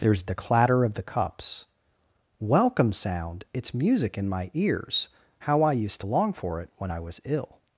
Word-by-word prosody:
There's 105 -5 +4
the 95 - -4
clatter 120 +5 +4
of 110 -3 0
the - - -6
cups. - - -4 0.7
Welcome 120 - +4
sound, 90 -2 -1
it's 125 -3 -5
music 195 - +2
in 100 -1 -2
my 90 -1 -4
ears! - - +1 0.3
How 145 +1 +3
I 155 - +5
used 110 -6 -3
to - - -7
long 185 - +1
for 85 - -6
it 85 - -11
when 95 -2 -6
I 85 -1 -5
was 85 +1 -8
ill!" 145 0 -4
110 Hz, 185 wpm, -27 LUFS, 95-135 Hz, 0.7 s, I